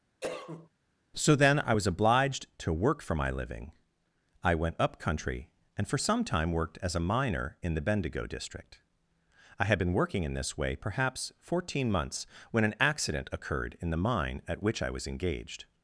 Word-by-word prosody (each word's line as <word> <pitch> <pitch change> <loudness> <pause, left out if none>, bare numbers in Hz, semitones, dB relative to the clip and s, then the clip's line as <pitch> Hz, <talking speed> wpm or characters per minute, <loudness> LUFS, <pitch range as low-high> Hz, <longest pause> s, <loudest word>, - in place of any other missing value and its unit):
"So 155 - +7
then 145 0 +7
I 115 - +2
was 105 -2 +3
obliged 120 - +4
to 80 - -2
work 140 - +1
for - - -3
my 70 -4 0
living. 65 +1 -8 0.7
I 85 - +4
went 80 -1 -2
up - - +1
country, 70 -5 -4 0.3
and 100 - -3
for 145 - +1
some 215 - +2
time 85 - 0
worked 80 0 -2
as 90 -1 -2
a 85 - 0
miner 75 -7 0
in 85 -3 -2
the 80 - -2
Bendigo 90 -11 -1
district. - - -10 0.8
I - - +3
had 105 0 +4
been 90 -2 +1
working 100 0 +1
in 70 -4 -4
this 65 -1 -3
way 65 0 -2
perhaps 130 - -2
fourteen 160 -8 -1
months 80 -10 -2 0.2
when 115 -1 +4
an 105 0 +1
accident - - +2
occurred - - -4
in 85 - -4
the 80 - -1
mine 85 - 0
at - - -5
which - - 0
I 65 - -2
was 65 0 -6
engaged. 65 -1 -5
90 Hz, 180 wpm, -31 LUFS, 75-115 Hz, 0.8 s, So